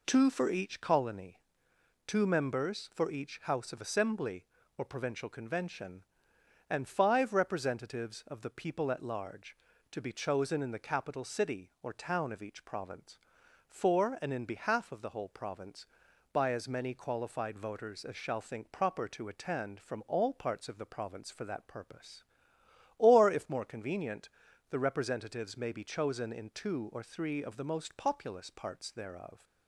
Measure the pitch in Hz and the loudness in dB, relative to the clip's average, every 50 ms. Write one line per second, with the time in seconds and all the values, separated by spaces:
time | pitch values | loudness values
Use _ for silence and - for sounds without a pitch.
0 | _ - - 262 269 269 - - 254 - - 185 196 - - - - - 165 147 | _ 6 6 8 8 8 6 4 0 2 2 0 -2 -4 -8 -10 2 4 4 4
1 | 127 117 107 98 92 90 92 _ _ _ _ _ _ _ _ _ _ _ _ _ | 4 0 -4 -6 -10 -12 -16 _ _ _ _ _ _ _ _ _ _ _ _ _
2 | _ - - 214 208 190 180 156 143 135 123 131 139 175 208 - - - _ - | _ 0 2 2 4 6 4 4 4 2 2 0 0 0 -4 -6 -12 -12 _ 0
3 | 165 156 156 139 139 - - - - - 143 127 113 - - - 110 - - 208 | 0 0 0 -4 -6 -8 -10 -10 -2 -2 -2 -2 -2 -8 -12 -10 -8 0 2 4
4 | 214 226 220 190 147 113 92 90 _ _ _ _ _ _ _ - 135 - - 131 | 4 4 2 0 -2 -2 -4 -6 _ _ _ _ _ _ _ -8 -8 -6 -4 -4
5 | 117 123 113 - - 110 - - 113 113 156 175 180 175 - - 101 92 90 95 | -4 -4 -4 -6 -8 -8 -8 -10 -6 -4 -2 -2 -2 -4 -8 -10 -10 -10 -10 -14
6 | - _ _ _ _ _ _ _ _ _ _ _ _ _ - 143 131 - - - | -18 _ _ _ _ _ _ _ _ _ _ _ _ _ -2 -2 -2 -2 4 6
7 | 190 202 233 262 262 220 208 190 180 - 175 151 127 135 123 113 127 - - 120 | 6 8 8 6 4 4 4 4 4 4 0 0 0 0 0 0 -6 -6 -4 -4
8 | 117 110 110 - - - 143 107 - 113 _ - - 165 147 - 156 135 123 - | -4 -4 -8 -14 -12 -12 -12 -8 -8 -8 _ -6 -8 -6 -2 0 0 0 0 -2
9 | - 120 113 104 98 95 104 104 - - - _ _ _ _ _ _ _ - 156 | -2 -4 -4 -4 -4 -8 -12 -14 -18 -20 -20 _ _ _ _ _ _ _ -10 -6
10 | 120 127 110 - - 160 143 139 139 131 165 147 139 123 113 107 - - 151 139 | -6 -6 -6 -2 0 2 4 4 4 2 2 0 0 -2 -4 -8 -2 0 0 0
11 | - - - 131 127 - - - 208 - 120 95 90 _ _ _ - 123 110 - | 0 -2 -8 -8 -8 -6 0 0 0 0 0 -6 -8 _ _ _ -10 -10 -10 -8
12 | - - 180 180 156 127 110 101 104 101 _ - _ - - 104 98 90 92 95 | -4 -2 0 0 0 -2 -6 -8 -10 -12 _ -14 _ -8 -6 -6 -6 -6 -10 -14
13 | _ - - _ _ _ _ _ _ - - _ _ _ - - - 185 175 180 | _ -20 -20 _ _ _ _ _ _ -20 -20 _ _ _ -8 2 4 6 6 6
14 | 196 233 262 - 156 143 135 123 117 107 113 - - - 220 240 - - 135 110 | 4 2 0 -4 -4 -4 -2 -4 -4 -4 -6 -4 0 0 0 0 0 -6 -12 -8
15 | 104 104 - 110 101 95 _ - 113 104 95 92 95 98 101 - - _ _ _ | -8 -6 -6 -6 -6 -6 _ -8 -6 -6 -6 -8 -12 -14 -14 -16 -20 _ _ _
16 | _ _ _ _ _ _ _ 147 135 131 123 120 - 131 127 127 127 127 123 - | _ _ _ _ _ _ _ 2 2 2 0 -2 -2 -4 -4 -2 -2 -4 -6 -6
17 | - - 123 117 120 113 - 123 113 110 107 101 101 110 104 101 113 110 101 - | -4 -4 -2 -2 -4 -4 -4 -4 -4 -4 -6 -6 -6 -6 -6 -6 -8 -10 -10 -10
18 | - - - - - - 120 110 - - 131 110 107 _ - - 190 185 - - | -12 -10 -10 -8 -4 -2 -2 -2 -4 -6 -8 -8 -8 _ -2 0 0 0 0 -2
19 | 120 101 - - 117 104 101 - - - 175 135 107 101 101 95 - - 131 110 | -6 -6 -6 -8 -10 -10 -10 -10 -6 -4 -4 -4 -4 -6 -10 -14 -10 -8 -8 -8
20 | 104 - 151 170 220 269 269 _ - 131 107 101 - - 104 101 107 _ - - | -4 -2 2 2 2 2 0 _ -2 -2 -2 -2 -6 -12 -10 -10 -12 _ -6 -6
21 | 107 95 98 101 107 - - - 110 101 104 113 _ - - 110 92 _ - - | -6 -6 -6 -12 -14 -14 -10 -10 -8 -6 -6 -8 _ -12 -14 -14 -14 _ -18 -20
22 | - - - - _ _ _ _ _ _ _ _ _ _ _ _ - _ _ - | -18 -20 -20 -20 _ _ _ _ _ _ _ _ _ _ _ _ -20 _ _ 8
23 | 226 226 247 226 - - - 147 - - 143 123 101 - - 113 104 127 180 208 | 10 12 12 12 12 10 6 2 -2 0 -2 -2 -2 -4 -8 -6 -4 -2 -2 -2
24 | 165 117 104 107 - - _ _ - - - _ _ _ - 131 127 139 - 156 | -2 -2 -4 -6 -8 -18 _ _ -20 -20 -20 _ _ _ -2 0 0 2 2 0
25 | 123 117 127 113 107 110 - 123 110 98 - 123 123 117 113 110 104 - - 165 | 0 0 -2 -2 -4 -8 -8 -8 -8 -8 -6 -4 -4 -4 -4 -6 -10 -6 -2 0
26 | 151 143 131 120 120 110 113 120 110 110 _ - - 208 180 131 110 107 - 120 | 0 0 0 -2 -4 -4 -4 -8 -10 -10 _ -6 -4 -2 -2 -2 -4 -4 -8 -10
27 | 113 - - - 165 156 147 143 139 - 107 127 135 147 160 160 - - - - | -10 -10 -6 -4 -4 -2 -2 -4 -4 -6 -8 -6 -4 -4 -4 -4 -4 -8 -14 -2
28 | - 285 285 - - 120 95 90 - - _ - - 101 90 _ - - - 117 | 0 0 0 0 -8 -10 -10 -8 -12 -14 _ -8 -8 -8 -8 _ -12 -12 -10 -8
29 | 104 95 90 87 50 - - - - _ _ _ _ | -8 -8 -10 -12 -14 -14 -16 -20 -20 _ _ _ _